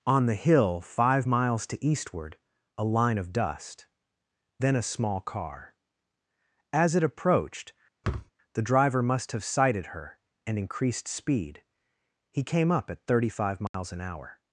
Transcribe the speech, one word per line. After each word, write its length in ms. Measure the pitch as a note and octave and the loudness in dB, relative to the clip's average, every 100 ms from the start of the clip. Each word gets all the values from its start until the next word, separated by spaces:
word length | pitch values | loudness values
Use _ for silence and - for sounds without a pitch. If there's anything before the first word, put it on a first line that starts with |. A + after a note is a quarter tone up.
| - | 2
On 180 | C3+ | 2
the 100 | A#2+ | 2
hill 460 | G#2 D#3 D#3 G2+ F2 | 2 4 6 4 0
five 460 | - - A#2+ C3+ | -6 2 4 4
miles 420 | B2+ B2 B2 A2+ - | 2 2 2 0 -4
to 180 | - | -2
eastward, 520 | C#3+ D3+ - F2 D#2 - _ _ _ - | 0 -2 -4 -10 -10 -14 _ _ _ -4
a 80 | |
line 340 | A2 A2+ A#2+ G#2+ | 0 2 2 2
of 140 | F2+ | -2
dust, 540 | A2+ F#2+ C#2+ - - - _ _ _ _ _ _ _ | -2 -2 -4 -14 -18 -20 _ _ _ _ _ _ _
then 200 | C3+ C3 | 0 0
a 60 | |
small 360 | - - A2 F#2+ | -2 -4 -2 -2
car. 560 | - G#2+ D#2+ C#2 - _ _ _ _ _ _ _ _ _ _ | -6 -8 -8 -10 -18 _ _ _ _ _ _ _ _ _ _
As 220 | D3 E3+ | 2 4
it 80 | F3 | 4
approached, 680 | D#3+ - F3+ D3 D2 - - _ _ _ - - - _ _ | 0 0 2 2 2 -10 -18 _ _ _ -4 -4 -10 _ _
the 80 | - | -6
driver 400 | A2 C3 C#3 B2+ | 2 4 4 2
must 280 | B2 B2+ - | 0 0 -2
have 120 | A2+ | -8
sighted 440 | - - C3+ G#2 E2+ | -4 2 2 2 -6
her 300 | E2+ D2 - _ _ - | -12 -14 -20 _ _ -4
and 100 | G#2+ | -4
increased 500 | G2 - C3 A#2+ - | -4 -2 -2 -2 -8
speed. 540 | - - B2+ D2+ D2 _ _ _ _ _ _ _ | -6 -2 -2 -2 -12 _ _ _ _ _ _ _
He 120 | - | -6
came 280 | C3 E3 E3 | -2 0 2
up 180 | E3 - | 0 -2
at 160 | F2+ | -10
thirty 240 | - A#2+ A#2 | 0 2 2
five 320 | - G2+ G2 | -2 -4 -2
miles 300 | G2+ F#2 F#2 | -6 -6 -8
an 100 | F2+ | -8
hour. 380 | F2+ E2 C2 - _ | -8 -10 -14 -20 _